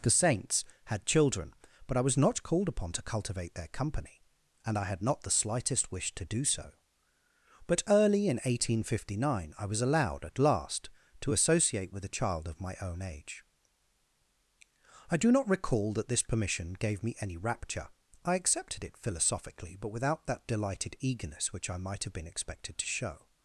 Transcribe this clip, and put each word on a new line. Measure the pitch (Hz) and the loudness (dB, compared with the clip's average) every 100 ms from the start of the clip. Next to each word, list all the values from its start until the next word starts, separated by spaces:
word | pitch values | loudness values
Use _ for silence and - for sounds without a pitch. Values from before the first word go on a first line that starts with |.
The | - | 4
'saints' | - 175 104 - - - _ | 6 6 2 0 -2 -2 _
had | - 107 | -8 -6
children, | - 160 143 101 78 - - - | 2 6 6 2 -6 -14 -20 -20
but | - 123 | -2 2
I | |
was | 131 131 | 4 6
not | 165 254 | 4 4
called | - 165 190 | 0 0 0
upon | - 87 | -2 -4
to | - | -6
cultivate | - 110 - 92 87 | -4 -4 -4 -6 -8
their | - 80 | -10 -10
company, | - 151 85 - _ _ _ _ _ | -4 -2 -2 -6 _ _ _ _ _
and | - 107 | -2 -2
I | |
had | 95 92 | -2 -2
not | 107 - | 0 -2
the | - | 0
slightest | - 107 120 - 135 - | 0 2 -2 0 0 -2
wish | 92 - | -4 -6
to | - | -8
do | 87 107 | -4 -2
so. | 143 - 71 _ _ _ _ _ _ _ _ - - | 0 -2 -6 _ _ _ _ _ _ _ _ -20 -2
But | 170 - | -2 6
early | 208 214 202 202 | 6 8 4 2
in | 123 | 0
eighteen | 127 120 - 113 | 0 0 2 0
fifty | 104 110 - 101 | 0 -4 -2 -2
nine | 143 113 78 - | 0 0 -4 -8
I | 101 | -4
was | 107 | 0
allowed, | 123 160 110 71 | 2 2 2 -2
at | 78 - | -6 4
last, | 147 101 71 - - - _ - | 4 4 0 -8 -10 -20 _ -6
to | 135 | -2
associate | 104 - 170 - 107 95 | 2 4 4 4 0 -6
with | 98 | -8
a | 98 - | -8 -2
child | 113 82 82 | -2 -2 -6
of | 82 | -8
my | 92 - | -8 -6
own | 92 87 | -8 -6
age. | 95 76 - - _ _ _ _ _ _ _ _ _ _ _ _ - _ _ - - | -8 -10 -14 -18 _ _ _ _ _ _ _ _ _ _ _ _ -20 _ _ -20 -2
I | 165 | 4
do | 233 | 8
not | 262 254 | 6 6
recall | 185 - 117 104 | 2 4 2 4
that | 107 - | 0 0
this | 120 | 0
permission | - 113 98 - 87 | 2 0 2 -2 -6
gave | 92 110 104 | -4 -2 -2
me | 113 - | -4 -4
any | 101 85 | -8 -4
rapture; | 107 117 - - - _ _ - | -4 -4 -6 -8 -10 _ _ -8
I | 175 185 | -2 0
accepted | 180 330 381 - | 2 0 -2 -10
it | - - | -10 -6
philosophically | - 85 - 110 - - 90 95 | -6 0 -2 -2 -8 -14 -14 -10
but | 110 | -8
without | 110 135 160 | -4 -2 -2
that | - 123 - | -4 -6 -2
delighted | 110 101 92 - - | -2 -2 -6 -10 -6
eagerness | 131 123 76 - - | -4 -4 -8 -8 -8
which | 95 - | -6 -8
I | 90 | -6
might | 92 101 | -6 -6
have | 104 | -8
been | 92 82 | -8 -8
expected | - - - - - | -8 -10 -10 -12 -8
to | - | -6
show. | - 113 - _ _ | -4 -6 -8 _ _